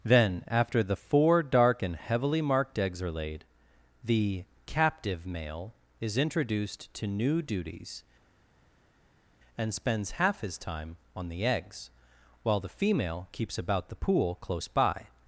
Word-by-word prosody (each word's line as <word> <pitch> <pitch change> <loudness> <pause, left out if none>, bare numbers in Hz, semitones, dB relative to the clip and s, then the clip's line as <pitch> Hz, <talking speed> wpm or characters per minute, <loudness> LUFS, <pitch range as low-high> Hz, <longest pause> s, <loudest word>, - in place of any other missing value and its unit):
Then 110 -7 +6
after 115 0 +3
the 100 0 -1
four 160 - +5
dark 125 -4 +5
and 90 -3 -2
heavily 140 - 0
marked 135 -4 +1
eggs 95 -2 -1
are 90 -2 -3
laid 75 -1 -7 0.6
the 105 -5 +1 0.2
"captive 150 - 0
male 85 +4 -8 0.2
is 110 0 -3
introduced 120 -9 -1
to - - -5
new 120 +12 +1
duties, 90 - -7 1.5
and 110 -2 -2
spends 110 - -2
half 190 -3 +3
his 100 -5 -5
time 80 +1 -8 0.2
on 90 -2 -7
the 90 +7 -3
eggs, 125 - -2 0.5
while 105 - +2
the 95 - -8
female 90 - -1
keeps - - -5
about - - -1
the - - -11
pool 90 - +2
close 90 -1 -5
by." - - +2
105 Hz, 140 wpm, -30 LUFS, 90-130 Hz, 1.5 s, Then